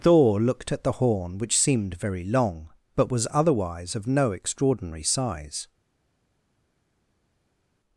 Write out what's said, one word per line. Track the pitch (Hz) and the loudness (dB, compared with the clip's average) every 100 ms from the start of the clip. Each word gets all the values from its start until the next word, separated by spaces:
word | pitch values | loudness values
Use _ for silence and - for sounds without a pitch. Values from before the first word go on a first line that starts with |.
Thor | 170 170 120 101 | 8 8 6 4
looked | 117 - - | 0 -2 -6
at | 147 | -4
the | 139 | -4
horn, | - 127 101 87 92 | 0 0 0 -4 -8
which | 110 - | -2 0
seemed | - 123 101 | 2 2 -2
very | 90 107 92 | -4 -6 -6
long, | 90 127 113 80 80 - _ | -2 0 0 -4 -16 -20 _
but | - 123 | -2 0
was | 123 113 | 0 0
otherwise | 147 165 120 87 85 90 | 2 2 2 -2 -8 -8
of | 117 107 | -8 -2
no | 139 131 | 0 0
extraordinary | 90 - - 135 120 87 78 | -2 -8 0 0 0 -6 -6
size. | 78 - 127 78 73 - - _ _ _ _ _ _ _ _ _ _ _ _ _ _ _ _ _ _ _ _ _ _ | -4 -2 -4 -6 -10 -12 -14 _ _ _ _ _ _ _ _ _ _ _ _ _ _ _ _ _ _ _ _ _ _